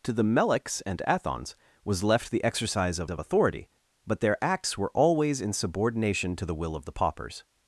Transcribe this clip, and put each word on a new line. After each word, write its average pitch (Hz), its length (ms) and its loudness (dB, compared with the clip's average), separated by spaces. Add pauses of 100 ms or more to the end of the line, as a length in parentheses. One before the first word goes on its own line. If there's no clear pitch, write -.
To 127 100 -2
the 110 100 4
Meleks 127 600 2
and 92 240 -4
Athons 71 460 -2 (320)
was 98 180 0
left 110 280 2
the 117 120 0
exercise 101 540 0
of 85 140 -6
of 82 140 -6
authority, 143 500 0 (380)
but 107 140 -2
their 104 220 2
acts 185 360 -2
were 101 160 0
always 151 480 2
in 101 100 -2
subordination 101 840 0
to 87 100 -4
the 82 80 -2
will 80 200 -4
of 73 120 -8
the 80 60 -10
paupers. - 520 -4 (220)